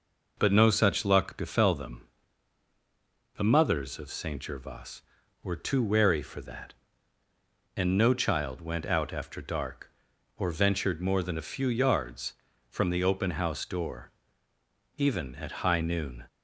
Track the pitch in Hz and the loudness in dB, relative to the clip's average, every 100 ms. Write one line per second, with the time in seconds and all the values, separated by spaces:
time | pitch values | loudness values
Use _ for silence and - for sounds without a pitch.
0 | _ _ _ _ 104 101 110 104 104 - | _ _ _ _ 4 6 6 6 2 2
1 | 98 98 92 - 85 - 104 73 64 58 | 4 4 2 -8 -2 2 4 2 -4 -10
2 | - _ _ _ _ _ _ _ _ _ | -16 _ _ _ _ _ _ _ _ _
3 | _ _ _ - 104 143 143 78 69 - | _ _ _ 0 4 4 4 0 -2 -10
4 | 76 - 80 71 - 69 64 60 - - | -10 -8 -6 -6 -6 -8 -8 -12 -14 -16
5 | _ _ _ _ 98 85 - 135 110 107 | _ _ _ _ -6 -6 -2 0 2 4
6 | 104 80 71 76 65 58 - - _ _ | 4 2 -2 -10 -10 -12 -14 -20 _ _
7 | _ _ _ _ _ _ _ - 90 95 | _ _ _ _ _ _ _ -2 0 4
8 | 117 127 - 80 71 67 80 82 76 85 | 4 2 0 0 -2 -6 -4 -4 0 0
9 | 76 78 71 - 71 80 67 - - _ | 0 -6 -8 -12 -6 -4 -4 -8 -20 _
10 | _ _ _ _ 92 80 98 95 101 80 | _ _ _ _ -4 2 2 2 -2 -2
11 | 92 95 90 80 - - 131 117 135 87 | 0 0 0 -4 -6 -4 -2 0 2 0
12 | 62 60 - _ _ _ _ - 92 90 | -2 -10 -12 _ _ _ _ -2 0 4
13 | 90 95 92 80 85 78 - 90 80 60 | 2 2 -2 -2 -2 -4 -6 -4 -4 -6
14 | - _ _ _ _ _ _ _ _ - | -14 _ _ _ _ _ _ _ _ -2
15 | 139 104 69 67 76 - 95 85 80 85 | 0 0 -4 -8 -8 -2 0 2 2 -2
16 | 71 62 - _ | -4 -8 -16 _